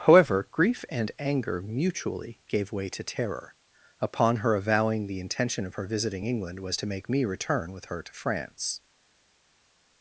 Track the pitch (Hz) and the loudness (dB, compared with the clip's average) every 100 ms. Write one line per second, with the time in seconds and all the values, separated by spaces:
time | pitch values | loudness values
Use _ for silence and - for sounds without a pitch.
0 | - 175 160 98 - - 190 240 - 123 | 12 10 10 0 0 2 2 2 -4 -2
1 | 107 - 143 143 107 90 101 117 180 - | -2 -2 0 0 0 -4 -4 -2 -2 -2
2 | 104 92 101 110 - 107 98 101 95 - | -4 -6 -8 -14 -4 -2 -2 -4 -6 -6
3 | - - 113 71 - _ _ _ _ _ | -8 -4 -4 -4 -10 _ _ _ _ _
4 | 110 - 117 117 113 104 101 107 110 110 | -6 2 2 4 2 0 2 2 2 0
5 | 101 95 90 - 123 - 92 - 95 107 | -4 -6 -6 -4 -2 -2 -6 -6 -4 -2
6 | 110 95 107 120 90 92 95 - 104 98 | -2 -4 -4 -4 -4 -8 -6 -4 -4 -4
7 | - 135 117 92 - 139 85 92 - 85 | -2 0 0 -2 0 -2 -2 -10 -10 -10
8 | - - 131 95 62 - - - _ _ | -10 -6 -4 -2 -6 -8 -8 -8 _ _
9 | _ _ _ _ _ _ _ _ _ _ | _ _ _ _ _ _ _ _ _ _